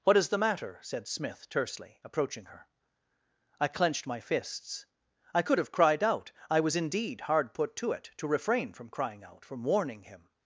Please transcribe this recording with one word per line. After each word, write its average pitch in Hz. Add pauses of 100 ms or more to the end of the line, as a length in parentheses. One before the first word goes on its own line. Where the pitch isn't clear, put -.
"What 202
is 185
the 202
matter?" 180
said 113
Smith -
tersely, 110
approaching 123
her. - (920)
I 147
clenched 160
my 120
fists. - (440)
I 175
could -
have 156
cried 156
out; 196 (180)
I 160
was 156
indeed 170
hard 156
put 151
to 233
it -
to 156
refrain 151
from 117
crying 107
out 87
from 123
warning 139
him. 98 (160)